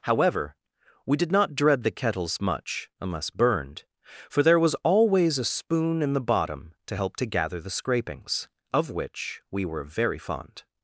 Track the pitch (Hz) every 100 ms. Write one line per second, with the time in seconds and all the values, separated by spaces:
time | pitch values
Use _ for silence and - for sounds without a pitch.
0 | - 117 175 98 73 _ _ _ _ _
1 | - 139 165 196 196 143 147 139 110 -
2 | 120 98 85 - 98 80 - - - _
3 | 92 82 - - 123 95 67 - _ _
4 | - - - - 151 170 165 - 156 202
5 | 226 190 170 135 117 - - 165 160 165
6 | 143 139 117 104 78 73 76 _ - 98
7 | 95 - 117 92 80 87 90 - - 123
8 | 113 71 - - - _ _ 139 160 85
9 | 69 - - - _ 98 90 78 73 90
10 | 117 76 - 69 73 - _ _